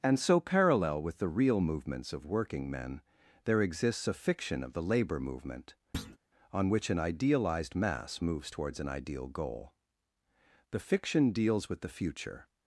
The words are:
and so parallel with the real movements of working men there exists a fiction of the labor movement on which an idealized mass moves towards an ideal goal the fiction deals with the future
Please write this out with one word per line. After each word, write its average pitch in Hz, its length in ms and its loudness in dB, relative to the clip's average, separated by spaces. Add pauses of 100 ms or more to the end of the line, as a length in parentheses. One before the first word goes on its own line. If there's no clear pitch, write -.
and 131 160 4
so 175 200 6
parallel 123 600 4
with 82 180 -4
the 101 80 0
real 104 340 2
movements 71 500 -2
of 71 140 -8
working 73 440 -4
men 65 320 -8 (440)
there 110 160 4
exists 101 460 0
a 104 60 0
fiction - 500 -4
of 64 100 -10
the 82 100 -4
labor 95 360 0
movement 65 540 -8 (800)
on 95 160 2
which 107 220 2
an 87 100 2
idealized 87 760 0
mass 90 460 -2
moves 82 320 -2
towards 73 300 -6
an 71 80 -4
ideal 67 400 -6
goal 67 440 -6 (1000)
the 107 80 -4
fiction 151 520 2
deals 107 380 2
with 87 120 -4
the 90 60 -8
future - 600 -6 (180)